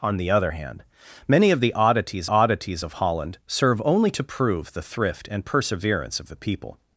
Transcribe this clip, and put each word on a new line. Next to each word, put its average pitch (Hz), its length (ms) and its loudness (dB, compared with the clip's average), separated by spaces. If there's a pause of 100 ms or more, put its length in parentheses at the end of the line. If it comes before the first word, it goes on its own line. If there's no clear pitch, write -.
On 104 160 0
the 90 140 -2
other 92 220 2
hand, 76 320 -12 (440)
many 185 240 6
of 143 100 2
the 120 120 2
oddities 107 560 2
oddities 104 580 2
of 80 120 -10
Holland 82 520 -4
serve 123 380 2
only 196 260 2
to - 120 -6
prove 98 500 -4
the 82 100 -8
thrift - 480 -4
and 101 140 -6
perseverance 101 760 -2
of - 80 -16
the - 80 -14
people. 76 420 -6 (180)